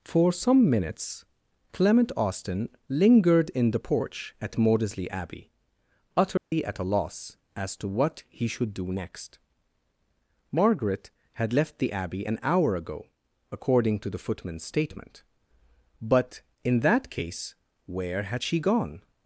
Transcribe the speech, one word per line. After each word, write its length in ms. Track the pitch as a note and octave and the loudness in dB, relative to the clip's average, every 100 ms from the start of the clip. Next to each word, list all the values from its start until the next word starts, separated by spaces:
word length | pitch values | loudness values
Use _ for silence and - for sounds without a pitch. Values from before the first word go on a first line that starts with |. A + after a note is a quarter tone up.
For 300 | - E3 F3 | 0 2 2
some 360 | F3+ A#3+ C4+ G3+ | 2 4 6 6
minutes 560 | A2+ E2 - - - _ _ _ _ _ | 4 0 -6 -12 -14 _ _ _ _ _
Clement 380 | - F#3+ A#3 A#3+ - | 0 4 4 2 0
Austin 520 | G#2 - - F#2 A#2+ _ _ | -2 -2 -6 -4 -6 _ _
lingered 600 | C3+ G3+ A#3+ F3 E3 D#3 | 2 6 8 8 4 2
in 200 | B2+ A#2+ | 2 2
the 80 | A2 | 0
porch 560 | - C3+ - - - _ | -2 -2 -2 -10 -14 _
at 160 | G#2+ - | -6 2
Maudesley 500 | A2+ A2 G#2+ G2 F2+ | 4 4 0 -4 -6
Abbey, 420 | F#2 F2 - - _ _ _ _ _ _ - | -8 -10 -12 -18 _ _ _ _ _ _ 0
utterly 480 | F#3+ - _ D#3+ | 0 -2 _ -4
at 140 | - - | -4 -4
a 60 | |
loss 520 | F#2 G2+ D#2+ - - - _ - | -2 -2 -2 -10 -16 -20 _ -8
as 200 | G2 - | -8 -6
to 120 | G2+ | -6
what 360 | G2+ D#3 - - | 0 -2 -2 -20
he 200 | - A#2 | -6 -6
should 260 | - A2+ | -2 -4
do 180 | G2+ F2+ | -4 -6
next. 460 | F#2+ F2 - - _ _ _ _ _ _ _ _ _ _ _ _ | -6 -8 -14 -20 _ _ _ _ _ _ _ _ _ _ _ _
Margaret 580 | D3 G#3+ F3+ G#2 F#2+ - _ _ | 2 2 2 0 -2 -6 _ _
had 200 | - A2+ | -4 0
left 240 | B2 D#3 - | 0 0 -2
the 140 | B2+ | -4
Abbey 360 | G2+ F2+ F#2+ G#2 | -2 -6 -6 -4
an 120 | A2 | -4
hour 340 | C3 F3+ C#3+ F2+ | 0 2 2 0
ago, 320 | E2 D#2 - _ _ _ _ | -4 -12 -14 _ _ _ _
according 480 | B2 - B2+ A2+ G#2 | -6 2 4 4 0
to 100 | G#2 | -4
the 80 | F2 | -6
footman's 460 | - A2 F2+ E2 | -6 -6 -6 -10
statement; 600 | - - D#3 - - - _ _ _ _ _ _ _ _ | -6 -4 -4 -8 -18 -20 _ _ _ _ _ _ _ _
but, 420 | A2 B2+ B2+ - _ _ | 2 2 2 -10 _ _
in 180 | B2 A#2+ | 0 2
that 280 | C#3 A#3+ C4 | 4 2 0
case, 460 | - E2+ - - _ _ _ - | -8 -8 -8 -14 _ _ _ -8
where 360 | F2+ F2+ F#2 | -6 -2 -4
had 220 | G2 B2 | -4 -6
she 180 | - E3+ | -2 0
gone? 400 | F3+ A3+ F#2 D2 _ _ | 0 0 -2 -10 _ _